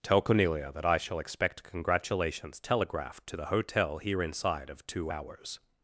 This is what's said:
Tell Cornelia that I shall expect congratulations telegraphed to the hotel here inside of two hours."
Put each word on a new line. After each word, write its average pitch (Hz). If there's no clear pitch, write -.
Tell 98
Cornelia 82
that 78
I 85
shall 82
expect -
congratulations 87
telegraphed 85
to -
the 78
hotel 90
here 95
inside 80
of -
two 80
hours." 76